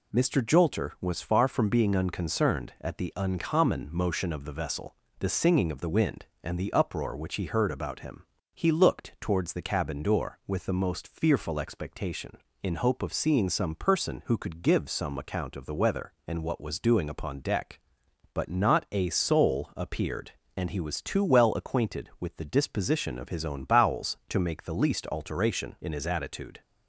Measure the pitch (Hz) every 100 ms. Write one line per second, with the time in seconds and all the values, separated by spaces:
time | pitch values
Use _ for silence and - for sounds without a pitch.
0 | _ 110 127 139 117 165 165 - 69 -
1 | 90 87 - 110 131 - 107 117 107 95
2 | 92 - 82 - 143 76 58 - 80 -
3 | 90 - 95 92 - 156 156 71 62 85
4 | 90 85 90 78 71 71 80 - - _
5 | _ - 92 - 165 165 82 67 82 87
6 | 95 - - _ - 87 98 - - 82
7 | 67 67 80 - 87 113 101 69 73 64
8 | 69 - - _ _ - 165 160 180 -
9 | - - - 95 87 90 - 98 76 73
10 | 82 104 57 - - 95 - 92 95 87
11 | - - 160 139 - 76 73 - 78 -
12 | 95 82 - - _ _ 95 82 123 -
13 | 82 - 156 143 92 - 87 80 - 190
14 | - 67 - 117 92 80 107 175 71 -
15 | 76 67 - 92 67 67 64 78 110 67
16 | - _ - 82 80 - 73 73 117 113
17 | 76 73 76 69 80 101 - - _ _
18 | _ _ _ 87 - 90 107 160 - 101
19 | 90 - - 156 101 69 - - 90 -
20 | 85 58 - _ _ - 87 92 76 -
21 | - 196 196 127 117 - - 131 113 -
22 | - - 87 - 76 135 - - 95 156
23 | - 62 - 85 80 69 67 120 101 64
24 | - - _ 104 87 80 - 85 156 -
25 | - 78 - 80 110 - 60 - 78 76
26 | 78 87 69 - 62 - _ _